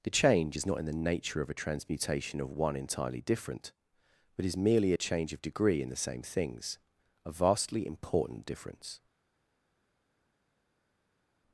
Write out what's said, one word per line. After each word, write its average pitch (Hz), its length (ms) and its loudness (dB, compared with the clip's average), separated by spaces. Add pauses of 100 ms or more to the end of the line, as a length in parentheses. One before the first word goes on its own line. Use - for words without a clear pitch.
The 110 60 -4
change 85 480 6
is 80 100 -4
not 92 140 0
in 80 60 -4
the 80 260 0
nature - 300 -2
of 69 100 -2
a 73 40 -4
transmutation 76 840 -4
of 67 100 -4
one 71 280 0
entirely 65 440 -4
different - 520 -4 (640)
but 92 100 -4
is 90 120 -2
merely 101 360 6
a 85 60 6
change 82 360 -2
of 76 80 -12
degree 82 400 2
in 64 100 -6
the - 140 -6
same 64 160 -6
things, 65 560 -4 (480)
a 80 60 -8
vastly 90 560 2
important 64 580 -2
difference. - 560 -10 (2500)